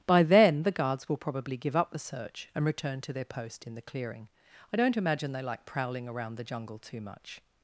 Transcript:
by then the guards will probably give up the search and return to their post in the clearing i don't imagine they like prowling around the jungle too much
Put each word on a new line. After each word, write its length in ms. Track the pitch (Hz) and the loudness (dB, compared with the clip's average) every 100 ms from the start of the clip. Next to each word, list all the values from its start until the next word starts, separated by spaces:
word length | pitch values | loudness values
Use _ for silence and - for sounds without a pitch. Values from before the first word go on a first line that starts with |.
| - | 8
by 160 | 180 | 6
then 400 | 160 202 208 147 | 10 10 10 6
the 80 | 175 | 0
guards 360 | 175 135 135 - | 0 0 -2 -2
will 100 | 147 | -4
probably 400 | - 135 131 127 | -2 -4 -6 -4
give 180 | 151 | 0
up 160 | 151 175 | 0 0
the 80 | 156 | -4
search 500 | - 127 107 - - | -10 -10 -10 -12 -8
and 100 | 180 | 0
return 360 | 151 151 143 135 | 0 0 -6 -6
to 120 | - | -6
their 120 | 131 | -8
post 420 | 127 - 113 - 127 | -6 -8 -10 -12 -12
in 80 | |
the 80 | 113 | -12
clearing 460 | - 135 120 110 107 _ _ - - | -10 -6 -6 -8 -16 _ _ -20 -6
i 40 | 220 | 2
don't 220 | 254 233 | 2 2
imagine 360 | 180 151 143 | 0 0 -2
they 80 | 131 | -6
like 240 | 131 113 - | -6 -8 -6
prowling 420 | 143 127 127 120 | -4 -4 -4 -6
around 280 | 120 113 113 | -6 -6 -8
the 80 | |
jungle 340 | 120 120 113 107 | -8 -8 -8 -12
too 240 | - 117 | -12 -10
much 400 | 104 - - - _ _ | -10 -12 -16 -18 _ _